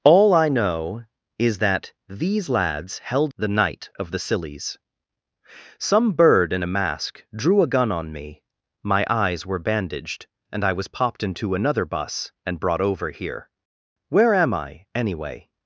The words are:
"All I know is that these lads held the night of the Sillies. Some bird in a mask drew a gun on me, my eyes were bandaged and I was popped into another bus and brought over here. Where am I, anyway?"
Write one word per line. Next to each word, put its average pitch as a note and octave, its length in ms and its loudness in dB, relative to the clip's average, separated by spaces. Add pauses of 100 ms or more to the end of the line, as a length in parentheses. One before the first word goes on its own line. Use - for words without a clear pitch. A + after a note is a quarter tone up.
"All F#3+ 300 8
I D#3+ 160 4
know G2+ 540 -2 (340)
is A2+ 220 0
that G2 340 0 (160)
these E3+ 400 -4
lads F2+ 520 -2
held C#3 340 -2
the G#2+ 120 -4
night G2+ 420 -2 (100)
of F2 120 -8
the F2+ 80 -4
Sillies. D#2 580 -6 (1000)
Some A3 320 2
bird B2 420 4
in F#2 100 0
a F2+ 100 -2
mask F#2+ 520 -4 (100)
drew F3 280 4
a D#3 40 2
gun B2+ 240 0
on D#2+ 220 -4
me, D2+ 300 -12 (400)
my G2+ 260 2
eyes F#2 380 0
were F#2 120 -4
bandaged E2 680 -4 (240)
and G#2 120 -4
I F#2+ 100 0
was F#2 140 -4
popped - 360 -4
into F#2+ 320 -2
another A2+ 300 0
bus D2+ 460 -6 (140)
and F2+ 140 -4
brought E2+ 220 0
over F2+ 300 -2
here. D2 380 -10 (600)
Where G#3+ 240 4
am E3+ 200 2
I, D2+ 320 -6 (100)
anyway?" D#2 540 -4 (160)